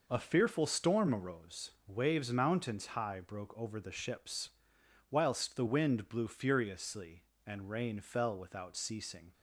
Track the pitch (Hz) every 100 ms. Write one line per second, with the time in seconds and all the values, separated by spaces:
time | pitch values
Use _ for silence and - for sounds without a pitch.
0 | _ 123 - 175 226 - 147 - 170 208
1 | 190 107 90 85 85 - - _ - 98
2 | 139 160 120 123 139 180 - 104 - 120
3 | 107 95 87 104 104 113 113 107 95 -
4 | - 120 - - - _ _ _ _ -
5 | _ 143 156 117 - - 117 139 156 117
6 | 98 113 113 - 131 135 107 92 - 107
7 | 85 82 _ _ - 101 98 110 120 104
8 | - 120 117 95 92 98 92 - - 110
9 | - 87 82 -